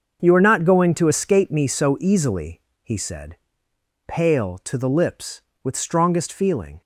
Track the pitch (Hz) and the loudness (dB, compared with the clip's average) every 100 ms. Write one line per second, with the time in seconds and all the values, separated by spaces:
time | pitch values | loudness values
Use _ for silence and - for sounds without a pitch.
0 | _ _ 175 180 208 214 165 185 175 - | _ _ 4 6 6 4 4 4 4 2
1 | 165 147 - 196 190 151 139 - 143 143 | 0 0 2 0 2 -2 -2 0 -2 0
2 | 180 202 139 92 78 85 _ _ - 110 | 0 0 0 -4 -8 -14 _ _ -8 -6
3 | - 80 73 - _ _ _ _ _ _ | -6 -12 -14 -20 _ _ _ _ _ _
4 | - - 170 147 98 90 - 127 131 147 | -10 -2 2 2 -2 -8 -8 -4 -2 0
5 | 147 - - - _ _ 131 - - 170 | -2 -4 -16 -18 _ _ -8 -8 -4 0
6 | 175 170 - - 196 147 73 76 | 0 0 -6 -4 -2 -2 -8 -16